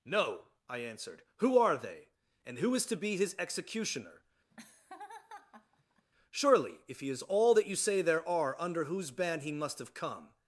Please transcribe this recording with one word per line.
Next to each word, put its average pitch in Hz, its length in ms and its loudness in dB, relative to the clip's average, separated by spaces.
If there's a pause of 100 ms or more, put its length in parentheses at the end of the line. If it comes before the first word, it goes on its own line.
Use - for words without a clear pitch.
"No!" 139 400 0 (220)
I 123 120 -8
answered. 113 420 -10 (160)
"Who 254 220 4
are 196 180 4
they? 90 300 -12 (360)
and 123 140 -10
who 214 160 0
is 254 140 0
to 233 80 0
be 202 220 -4
his 180 200 0
executioner? 175 880 -8 (2000)
Surely, 247 560 4
if 131 100 -12
he 139 100 -6
is 127 140 -6
all 226 320 6
that 220 140 6
you 190 80 -4
say 196 260 2
there 165 260 2
are 156 320 0
under 165 260 -2
whose 165 260 -4
ban 165 300 -2
he 151 100 -6
must 147 260 -4
have - 160 -12
come. 107 400 -8 (160)